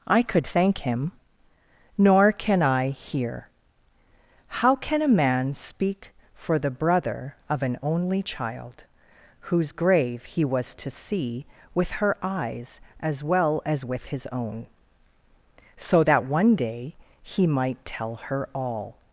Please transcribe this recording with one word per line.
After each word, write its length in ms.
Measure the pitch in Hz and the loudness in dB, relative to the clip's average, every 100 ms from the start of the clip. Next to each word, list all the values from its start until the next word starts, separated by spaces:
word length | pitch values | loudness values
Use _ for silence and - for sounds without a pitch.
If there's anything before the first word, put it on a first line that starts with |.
| - | 2
I 160 | 202 | 2
could 240 | 240 180 | 4 0
thank 340 | 131 170 190 196 | 2 2 2 2
him; 340 | 127 120 147 - _ _ _ _ _ _ _ - | -2 -2 -4 -8 _ _ _ _ _ _ _ 4
nor 360 | 196 190 202 | 6 8 6
can 300 | 208 - 190 | 4 0 2
I 280 | 147 131 131 | 4 2 0
here. 580 | 139 - 143 120 123 - _ _ _ _ _ _ _ _ _ _ | -4 -6 -4 -4 -6 -14 _ _ _ _ _ _ _ _ _ _
How 260 | - 247 | 0 2
can 280 | 269 - 302 | 2 0 0
a 60 | 302 | 4
man 460 | 202 135 127 131 | 4 4 2 -2
speak 580 | 143 - - 196 196 - _ _ - | -6 -12 -4 -4 -4 -16 _ _ -14
for 220 | - 160 | -2 0
the 120 | 139 | 0
brother 640 | 127 160 180 123 113 127 - _ | -2 2 2 0 -6 -10 -14 _
of 120 | 147 | -2
an 140 | 131 123 | -2 -2
only 400 | 143 170 180 190 | -2 -2 0 -2
child, 640 | 190 - 117 123 120 - - _ _ - - _ | -4 -6 -6 -6 -14 -18 -20 _ _ -20 -20 _
whose 320 | - 170 156 | -2 0 0
grave 520 | - 170 180 123 120 | 0 4 4 2 -4
he 200 | - - | -6 -2
was 300 | 147 127 123 - | 0 0 -4 -8
to 140 | 135 | -10
see 560 | - - 202 123 120 - - - | -10 -6 -4 -4 -6 -10 -20 -6
with 180 | 175 180 | -2 -2
her 240 | - 208 - | 0 -2 0
eyes 580 | 190 190 120 120 120 - - - | -4 -4 -6 -6 -12 -16 -20 -6
as 220 | 156 139 | -4 -4
well 380 | 147 180 160 151 | 0 2 2 0
as 200 | - 147 | -2 -4
with 200 | 127 127 | -2 -8
his 220 | - 139 - | -6 -8 -6
own, 360 | 127 113 110 117 _ _ _ _ _ _ _ _ _ _ - | -6 -6 -8 -14 _ _ _ _ _ _ _ _ _ _ -14
so 260 | - 175 | 2 4
that 220 | 156 139 | 6 4
one 300 | 127 151 220 | 2 2 4
day 400 | 196 117 120 131 - - _ | 2 0 -4 -12 -14 -20 _
he 240 | - - 175 | -8 0 2
might 380 | 139 131 127 | 2 0 -4
tell 360 | - - 113 113 | -10 -8 -8 -8
her 240 | - 135 - | -6 -6 -6
all? 440 | 139 127 113 101 - _ | -6 -6 -6 -10 -16 _